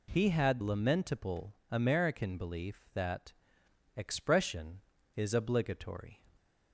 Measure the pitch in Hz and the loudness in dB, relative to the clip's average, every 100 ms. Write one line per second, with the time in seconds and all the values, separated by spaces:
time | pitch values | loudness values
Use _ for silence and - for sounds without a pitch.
0 | - 170 208 160 135 123 104 104 113 175 | 0 2 4 4 4 4 0 2 4 2
1 | - 143 98 90 95 - _ 117 120 156 | 0 -4 -2 -4 -6 -16 _ 0 2 2
2 | 175 - 101 92 87 85 92 - _ 98 | 0 0 -4 -4 -4 -4 -6 -8 _ -4
3 | 90 90 - _ _ _ _ _ _ - | -4 -4 -10 _ _ _ _ _ _ -12
4 | 101 - - 175 - 85 80 92 _ _ | -8 -6 2 2 2 -8 -10 -14 _ _
5 | _ - 104 117 113 123 107 90 - 87 | _ -4 0 0 2 0 0 -6 -8 -12
6 | - - _ _ _ _ _ | -14 -20 _ _ _ _ _